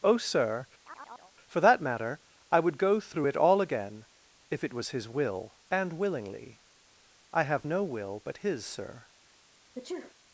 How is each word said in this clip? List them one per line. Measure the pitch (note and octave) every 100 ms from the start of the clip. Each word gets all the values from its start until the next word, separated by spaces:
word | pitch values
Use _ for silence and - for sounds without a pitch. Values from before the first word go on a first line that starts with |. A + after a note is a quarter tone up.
"Oh | G3 A#3
sir! | - E3+ A2+ A2+ B2+ - - - - - - - -
for | F3
that | G3+ B3
matter, | C#3+ A#2 A2+ D3 _ _ _
I | E3+
would | E3+ C#3+
go | F#3+ G#3+
through | - E3+
it | C#3+ C3+
all | D#3+ G3
again, | F#3 B2 G2+ G#2+ G#2+ _ _ _ _
if | A#2
it | D3+
was | A#2+ A2+
his | C3 A2
will, | B2 C3 F#2 - - _
and | F#3 F#3
willingly. | D#3+ G3+ D3+ G2+ G2+ - - _ _ _ _ _ _ _
I | E3
have | C#3+ C#3+
no | D3 F3+
will | G3 A#2 G2 G#2
but | - -
his, | G3+ C3+
sir." | - - G2+ B2 - _ _ _ _ _ - B3+ B3 F4 - _ _